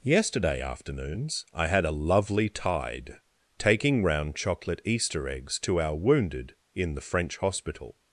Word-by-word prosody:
Yesterday 100 - +3
afternoons 75 - -6
I 80 0 0
had 95 0 +4
a 80 - 0
lovely 100 +7 +2
tide - - -4 0.4
taking 110 +5 +4
round 75 -4 0
chocolate - - -3
Easter 115 +2 0
eggs 65 0 -4
to 85 -3 +1
our 80 -1 -1
wounded 85 - +1 0.2
in 90 -5 -2
the 65 - -8
French 90 -2 -2
hospital. 95 0 -4
90 Hz, 140 wpm, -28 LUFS, 75-105 Hz, 0.4 s, had